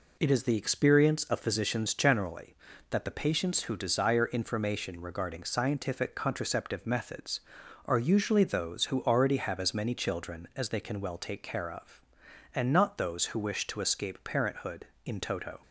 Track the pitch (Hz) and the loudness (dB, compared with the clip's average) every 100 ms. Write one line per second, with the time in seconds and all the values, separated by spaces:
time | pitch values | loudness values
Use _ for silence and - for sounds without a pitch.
0 | _ _ 143 127 - 110 - - 143 147 | _ _ 2 4 4 0 0 4 8 8
1 | 151 156 - 117 - 107 104 110 110 - | 8 4 0 0 0 0 0 0 -2 2
2 | 143 117 90 82 - _ - - - 107 | 4 4 0 -6 -14 _ -20 -20 -4 -4
3 | - - 147 160 185 175 - 101 95 - | -4 -2 -2 0 0 -2 -2 -4 -2 2
4 | 104 117 117 120 110 110 104 104 - 85 | 4 4 2 -2 -2 -2 -2 -2 -6 -8
5 | 87 90 92 82 90 - 127 147 - - | -8 -4 -6 -6 -4 -2 0 0 -4 -2
6 | 127 - 135 - 117 123 - 95 113 120 | -4 -2 -4 -2 -2 -2 -4 -6 -2 -4
7 | - - - - - - - - - 123 | -4 -12 -8 -10 -10 -20 -20 -14 0 0
8 | 127 202 - 214 196 95 82 92 - 131 | 4 2 4 4 4 2 -2 -4 -2 0
9 | 127 120 135 135 - 92 92 110 110 120 | 4 4 4 2 0 -2 -2 -2 -2 -2
10 | - 87 87 82 87 - 123 107 - 104 | -2 -2 -6 -10 -10 -6 -4 -4 -4 -4
11 | 98 85 - 104 - 107 85 85 - - | -4 -6 -8 -8 -6 -4 -4 -8 -14 -20
12 | _ _ - - - - 123 156 202 - | _ _ -20 -20 -8 -2 4 4 4 0
13 | 90 85 - 113 104 98 - - 95 - | -4 -2 -4 -2 -2 -4 -6 -4 -4 -2
14 | 98 - - 143 110 - 95 85 - _ | -6 -8 -4 -2 -2 -4 -8 -8 -16 _
15 | - 104 - 95 - - _ | -8 -8 -4 -6 -6 -12 _